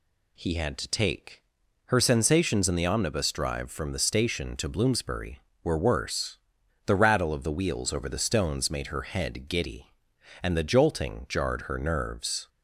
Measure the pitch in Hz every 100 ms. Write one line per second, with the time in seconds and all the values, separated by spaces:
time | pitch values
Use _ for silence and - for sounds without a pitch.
0 | _ _ _ _ - 82 76 69 - -
1 | 101 57 - - _ _ _ _ - 127
2 | - 117 110 160 175 107 92 87 87 110
3 | 85 71 69 - 67 60 62 - 76 67
4 | - 107 117 - 64 62 76 76 127 120
5 | - 57 53 - _ _ 85 80 107 82
6 | 53 - - - _ _ _ _ - 95
7 | 107 104 82 76 78 76 92 62 64 69
8 | 64 64 - 113 85 69 - 73 69 71
9 | - 98 69 65 67 87 82 - - _
10 | _ _ - - 90 82 78 123 156 -
11 | 67 55 64 85 67 62 - 65 73 80
12 | 57 57 - - - _